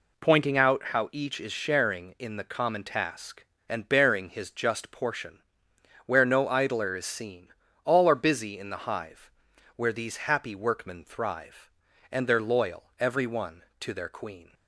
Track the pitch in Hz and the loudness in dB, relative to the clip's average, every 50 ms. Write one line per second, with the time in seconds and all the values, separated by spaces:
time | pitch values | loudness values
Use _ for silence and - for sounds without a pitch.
0 | _ _ _ _ - 160 156 156 147 143 139 135 135 131 135 131 - - - 120 | _ _ _ _ 4 6 6 6 6 2 2 4 6 4 4 2 -2 -2 -2 -2
1 | 110 - - 147 143 139 - - - 107 - - - - 147 143 120 107 95 87 | -2 -2 -6 -8 -8 -6 -8 -8 -10 -8 -8 -6 -2 0 2 2 2 2 0 -4
2 | 90 92 92 _ 127 113 107 101 98 _ - - 123 117 110 104 98 - - 110 | -10 -16 -14 _ -10 -8 -8 -8 -10 _ -6 -4 -4 -4 -4 -6 -10 -6 -4 -4
3 | 95 85 - - - - - - _ _ _ _ _ _ 113 117 101 _ 135 135 | -4 -4 -8 -12 -16 -18 -18 -20 _ _ _ _ _ _ -8 -8 -2 _ 4 4
4 | 143 131 110 98 95 92 - 113 98 - _ - - 117 107 - - _ - - | 6 4 4 0 -4 -8 -10 -12 -12 -10 _ -2 -2 -2 -2 -2 -8 _ -10 -6
5 | 131 120 113 - - 82 80 _ _ _ _ _ _ _ _ _ _ _ _ - | -6 -6 -6 -6 -12 -14 -18 _ _ _ _ _ _ _ _ _ _ _ _ -20
6 | _ - 123 135 127 123 131 135 139 - 127 131 135 135 131 113 104 95 92 92 | _ 4 6 6 6 8 6 4 4 4 2 2 2 2 0 0 0 -2 -2 -4
7 | 90 - - - 117 104 92 90 90 _ _ _ _ _ _ _ _ - 160 180 | -6 -8 -8 -10 -10 -12 -14 -16 -20 _ _ _ _ _ _ _ _ 4 6 6
8 | 180 170 147 123 - 156 151 120 110 104 101 92 98 101 98 - - 120 107 90 | 8 6 4 4 4 0 0 0 -4 -10 -10 -10 -10 -10 -10 -8 -6 -4 -4 -4
9 | 82 80 - - - _ _ _ _ _ _ _ _ _ _ - 117 117 107 113 | -6 -10 -16 -20 -20 _ _ _ _ _ _ _ _ _ _ -2 -2 -2 -2 -2
10 | 117 113 - - - - 147 143 - 123 104 92 104 117 113 - - 95 90 87 | -8 -8 -8 -8 -2 -2 -2 -2 -2 -8 -10 -4 -2 -2 -2 -2 -6 -14 -14 -14
11 | 80 - - - 113 104 90 82 76 - - - - _ _ _ _ _ _ _ | -16 -14 -6 -4 -4 -4 -4 -6 -10 -16 -20 -20 -20 _ _ _ _ _ _ _
12 | _ _ - 131 127 120 120 117 110 110 120 123 110 92 82 - _ _ _ _ | _ _ -4 -4 2 2 2 2 4 2 2 2 2 0 -4 -12 _ _ _ _
13 | 120 127 120 139 127 117 117 117 101 82 82 90 _ _ _ _ - - 104 92 | -2 0 0 0 -2 -2 -4 -6 -6 -6 -10 -16 _ _ _ _ -10 -8 -6 -6
14 | 87 82 - - - 107 98 87 85 82 _ _ _ | -8 -10 -10 -12 -12 -12 -12 -14 -20 -20 _ _ _